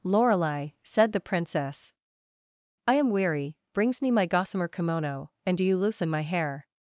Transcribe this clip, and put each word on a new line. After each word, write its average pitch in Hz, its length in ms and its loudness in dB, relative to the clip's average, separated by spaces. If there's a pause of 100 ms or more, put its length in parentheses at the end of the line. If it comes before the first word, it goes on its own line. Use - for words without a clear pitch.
"Lorelei," 180 680 2 (120)
said 220 280 2
the 202 80 -2
princess, 160 720 -4 (920)
"I 247 80 4
am 277 160 2
weary; 156 460 -2 (160)
brings 240 280 0
me 262 100 0
my 214 140 4
gossamer 180 420 0
kimono, 156 640 -4 (140)
and 180 120 0
do 185 60 0
you 185 140 2
loosen 190 320 -2
my 156 120 0
hair. 151 460 -4 (180)